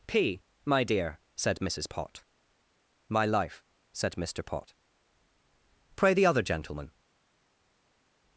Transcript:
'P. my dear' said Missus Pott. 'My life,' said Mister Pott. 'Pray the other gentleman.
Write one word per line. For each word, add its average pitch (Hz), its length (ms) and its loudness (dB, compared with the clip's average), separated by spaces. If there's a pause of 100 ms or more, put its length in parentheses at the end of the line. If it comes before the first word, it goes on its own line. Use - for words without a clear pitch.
'P. 131 340 2 (240)
my 135 180 4
dear' 90 360 0 (160)
said - 260 -2
Missus 82 260 -4
Pott. - 380 -10 (840)
'My 110 160 2
life,' 104 400 -2 (260)
said - 260 -4
Mister 87 240 -6
Pott. - 320 -8 (1200)
'Pray 190 160 4
the 190 120 4
other 135 180 4
gentleman. 76 500 -6 (1400)